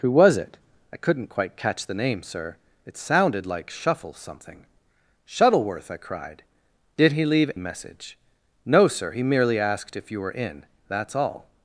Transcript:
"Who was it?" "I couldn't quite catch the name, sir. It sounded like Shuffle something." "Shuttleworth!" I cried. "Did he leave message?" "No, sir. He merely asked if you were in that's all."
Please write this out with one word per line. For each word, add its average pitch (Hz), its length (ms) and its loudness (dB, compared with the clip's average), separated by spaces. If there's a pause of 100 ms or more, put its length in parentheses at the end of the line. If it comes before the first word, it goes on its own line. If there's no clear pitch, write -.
"Who 127 80 0
was 156 260 8
it?" - 220 -6 (340)
"I - 60 -18
couldn't 143 300 -2
quite 95 280 -4
catch - 300 -4
the 101 80 -8
name, 107 300 -2
sir. 82 340 -10 (300)
It - 100 -18
sounded 139 480 0
like 87 240 -8
Shuffle - 460 -4
something." - 500 -18 (600)
"Shuttleworth!" 113 680 2
I 87 60 -8
cried. 78 440 -12 (540)
"Did 151 160 6
he 156 140 -2
leave 151 320 2
message?" - 600 -12 (460)
"No, 165 240 6
sir. 87 240 -4
He 120 100 -6
merely 123 380 2
asked 104 380 -4
if - 120 -12
you 104 120 -8
were 95 100 -6
in 80 340 -10 (220)
that's 104 260 -8
all." 135 360 -6 (160)